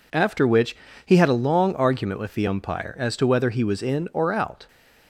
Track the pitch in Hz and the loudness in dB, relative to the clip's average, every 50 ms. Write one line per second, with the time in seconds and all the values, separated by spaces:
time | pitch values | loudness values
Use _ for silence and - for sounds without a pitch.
0 | _ _ - 151 180 214 - - 143 120 113 113 117 - - - - - - - | _ _ -2 -2 -2 -2 2 0 2 4 4 2 2 0 -6 -16 -20 -20 -20 -20
1 | _ - 185 175 175 143 127 120 123 139 160 175 185 190 180 - 131 131 131 127 | _ 4 6 6 6 4 2 0 2 0 2 2 2 0 0 2 0 0 0 0
2 | 117 98 95 101 107 104 - 107 104 98 98 98 - - 87 - - - - - | -4 -6 -4 -6 -8 -8 -4 -2 -2 -2 -2 -4 -4 -6 -8 -6 -8 -12 -10 -6
3 | 127 117 110 - 139 123 127 123 131 123 107 123 117 101 101 98 113 127 135 147 | -6 -6 -2 0 2 2 2 2 0 -2 -2 -2 -2 -2 -2 -2 -2 -4 -4 -4
4 | 170 - - 160 160 165 202 220 143 - - _ - _ _ _ _ _ _ _ | -6 -6 -4 -4 -2 -2 -2 -4 -6 -6 -10 _ -20 _ _ _ _ _ _ _
5 | _ | _